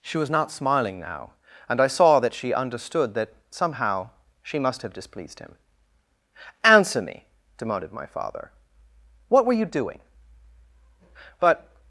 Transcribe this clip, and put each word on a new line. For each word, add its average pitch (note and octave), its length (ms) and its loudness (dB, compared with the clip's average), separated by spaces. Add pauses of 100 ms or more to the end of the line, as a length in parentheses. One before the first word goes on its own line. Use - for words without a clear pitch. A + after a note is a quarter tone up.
She - 160 -8
was D3+ 120 -2
not D3+ 220 0
smiling C3 480 -2
now, D#2 320 -12 (380)
and B2 100 0
I C3+ 80 6
saw D#3 320 6
that A#2+ 140 0
she B2 200 -6
understood B2 600 -4
that A2 200 -6 (160)
somehow A2+ 600 -4 (320)
she - 180 -8
must B2+ 220 -2
have G2+ 120 -10
displeased - 460 -16
him. - 160 -20 (1080)
"Answer G#3+ 380 6
me," - 260 -12 (300)
demanded G2+ 360 -6
my C#2 120 -14
father. - 460 -10 (760)
"What B3 160 6
were B3 80 2
you A3 120 0
doing?" C#3 360 -6 (1400)
"But - 320 2 (180)